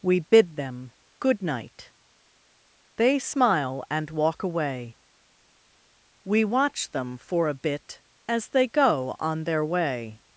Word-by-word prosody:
We 180 0 +3
bid 180 -1 +6
them 130 -3 -8 0.3
"good 260 -7 +1
night." 135 -10 -7 1.0
They 260 +5 +4
smile 180 - +1
and 155 0 -3
walk 160 +1 -1
away. 140 -10 -4 1.3
We 215 +3 +3
watch 265 +6 0
them 125 -1 -5
for 170 +3 -1
a - - -2
bit 145 +1 -6 0.3
as 230 -1 -2
they 260 -1 +3
go 225 - +2
on 160 0 -3
their 155 -1 -1
way. 130 -10 -3
160 Hz, 125 wpm, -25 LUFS, 135-220 Hz, 1.3 s, bid